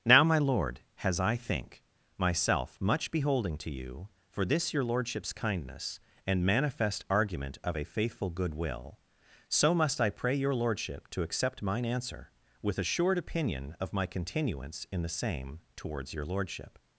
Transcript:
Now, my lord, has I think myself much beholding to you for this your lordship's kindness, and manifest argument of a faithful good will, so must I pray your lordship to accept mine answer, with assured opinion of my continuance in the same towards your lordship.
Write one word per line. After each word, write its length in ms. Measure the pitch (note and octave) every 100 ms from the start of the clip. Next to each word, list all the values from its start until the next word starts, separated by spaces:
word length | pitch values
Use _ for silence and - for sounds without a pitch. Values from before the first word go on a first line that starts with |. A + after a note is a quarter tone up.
Now, 200 | A#2 C3
my 160 | D#3+ D#3+
lord, 400 | C#3 A#2+ C2+ A#1+ _
has 240 | - G2 F2+
I 160 | F#2+
think 480 | B2 - D2+ - - _ _ _ -
myself 640 | F2+ F2 - E2+ B1+ -
much 300 | F#2+ D#3 -
beholding 460 | D#3+ C#3+ C3+ G2 D2+
to 120 | E2+
you 380 | C2+ C2 C2 G2 _ _
for 140 | -
this 280 | F#2+ E3 -
your 100 | D3
lordship's 500 | A#2+ A#2+ A#2+ G#2+ -
kindness, 680 | - A2 F#2 C2 C2 - - _ _
and 200 | - F#2
manifest 580 | F2+ A2 D3 - G#2+ - -
argument 480 | G2+ G#2 E2 C#2 -
of 140 | F2+ E2+
a 80 |
faithful 460 | D2 - A2+ - F#2+
good 240 | E2+ F2+
will, 460 | D2+ D#2+ A#1 C2 - _ _ _ - _
so 260 | - D3
must 260 | F3 D3+ -
I 100 | A2+
pray 240 | - B2
your 200 | C#3 C3+
lordship 540 | C3 A#2 G#2 - C#2 _
to 120 | -
accept 400 | E2 - B2+ -
mine 220 | G2+ G#2+
answer, 460 | A#2 B2 - - C#2 _ _ _
with 160 | G#2 G2
assured 400 | F2+ - F3 F3+
opinion 560 | - E3+ C#3 C2+ C#2 -
of 140 | -
my 120 | G2+ F#2
continuance 800 | F#2 F2 D3+ C#3+ C#2+ C#2 - -
in 100 | F#2
the 60 | E2
same 500 | - A#2 D2+ C2+ D2+ _ -
towards 380 | D#2+ D2 C2
your 120 | D2+ D2
lordship. 540 | F#2+ F#2+ - - - _